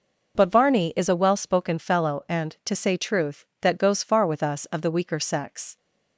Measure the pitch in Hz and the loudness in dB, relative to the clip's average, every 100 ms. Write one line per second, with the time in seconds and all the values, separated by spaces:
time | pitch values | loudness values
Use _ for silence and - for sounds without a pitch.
0 | _ _ _ - 190 220 277 247 165 - | _ _ _ 0 4 4 4 2 0 -2
1 | 180 175 190 196 - 185 - 165 - 175 | 0 2 2 0 0 -2 0 -6 0 0
2 | 160 143 - 170 156 - - 190 202 180 | 0 -4 -4 -4 -4 -8 -6 -4 -2 -2
3 | - 202 147 147 _ _ 185 175 196 202 | -2 -2 -2 -6 _ _ -2 2 0 0
4 | - 220 185 151 151 147 - 165 170 165 | 0 0 2 0 -2 -4 -6 -4 -2 -2
5 | 175 156 - 156 139 - - - _ _ | -4 -6 -4 -4 -6 -10 -12 -12 _ _
6 | _ | _